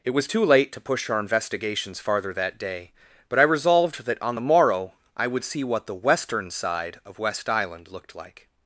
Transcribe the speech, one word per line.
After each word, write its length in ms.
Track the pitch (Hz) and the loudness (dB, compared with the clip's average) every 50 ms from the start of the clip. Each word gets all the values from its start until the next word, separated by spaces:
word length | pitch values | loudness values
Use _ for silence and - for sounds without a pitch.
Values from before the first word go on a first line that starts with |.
| _ | _
It 80 | 123 | 0
was 160 | 120 139 139 | 0 0 0
too 200 | - - 226 220 | 2 2 2 6
late 260 | 170 139 135 139 - | 6 6 6 6 2
to 80 | - 123 | -6 -14
push 280 | _ - 131 120 - - | _ -4 -4 -4 -2 -2
our 100 | 117 107 | -2 -2
investigations 800 | 104 98 113 110 - - 127 120 110 107 104 - - 101 92 - | 0 0 0 -2 0 -2 -6 -4 -4 -4 -4 -4 -6 -8 -12 -8
farther 340 | - - 104 104 95 98 | -2 0 0 0 -2 -4
that 240 | 90 95 92 95 - | -4 -4 -4 -6 -6
day, 360 | _ 107 95 92 90 90 - _ _ _ _ _ _ _ _ | _ -8 -8 -8 -8 -12 -16 _ _ _ _ _ _ _ _
but 100 | 120 127 | 4 4
I 40 | |
resolved 640 | 143 151 160 147 139 175 175 170 170 170 - - 110 | 6 6 4 2 4 4 6 6 4 2 -2 -6 -6
that 160 | 120 117 - | -6 -4 -2
on 140 | - 117 120 | -2 -4 -4
the 60 | 117 | -2
morrow 520 | 120 139 156 175 160 120 95 92 95 92 _ _ _ _ _ | 2 4 6 6 6 6 4 0 -4 -8 _ _ _ _ _
I 120 | - 117 | -6 -4
would 160 | 123 123 127 | -2 -2 -4
see 200 | - - - 147 | -6 -6 -6 -6
what 240 | 135 123 117 107 _ | -4 -2 -4 -4 _
the 80 | - 101 | -6 -10
western 560 | 90 104 131 160 - - - 117 107 95 90 | -2 2 2 2 2 0 -4 -4 -4 -4 -6
side 480 | - - - 90 85 85 85 87 - - _ | -10 -6 -4 -4 -4 -4 -6 -8 -10 -14 _
of 140 | 101 95 - | -20 -10 -4
West 300 | 110 107 101 - - - | -4 -4 -4 -4 -4 -2
Island 420 | 113 110 101 90 85 85 85 90 | -2 -2 -2 -4 -8 -16 -18 -16
looked 240 | 95 90 _ - - | -16 -16 _ -14 -16
like. 320 | 82 87 90 _ - _ _ _ _ _ | -16 -16 -16 _ -20 _ _ _ _ _